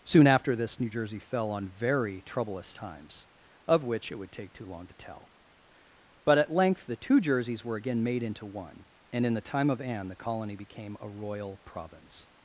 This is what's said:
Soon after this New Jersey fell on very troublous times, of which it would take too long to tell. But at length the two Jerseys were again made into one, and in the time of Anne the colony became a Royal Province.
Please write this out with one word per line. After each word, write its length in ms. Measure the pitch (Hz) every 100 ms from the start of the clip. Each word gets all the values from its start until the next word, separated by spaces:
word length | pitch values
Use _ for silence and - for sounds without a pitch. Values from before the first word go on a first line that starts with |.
Soon 220 | - 175
after 300 | 143 135 -
this 240 | 117 113 -
New 100 | 120
Jersey 300 | 113 107 104
fell 320 | - 123 107
on 160 | 101 98
very 540 | 92 117 143 110 92
troublous 520 | - - 110 92 -
times, 560 | - 104 73 78 - - - - - -
of 160 | 165
which 300 | 127 113 -
it 20 |
would 160 | 117 95
take 220 | - 98
too 140 | - 101
long 200 | 87 90
to 80 |
tell. 380 | - - 71 - _ _ _ _ - - - - -
But 140 | - 147
at 160 | 151
length 320 | 165 185 185
the 120 | - 117
two 220 | - 269
Jerseys 460 | 160 127 120 113
were 120 | 117 110
again 260 | 120 117
made 180 | 117 123
into 240 | 117 104
one, 400 | 104 101 80 - - _ -
and 140 | 123 120
in 80 |
the 80 | 113
time 280 | - 143 143
of 100 | 120
Anne 300 | 131 110 95
the 60 | 92
colony 400 | 117 113 107 98
became 420 | 101 - 104 104
a 80 | 110
Royal 520 | 101 104 104 101 95
Province. 640 | - 90 82 - - - - _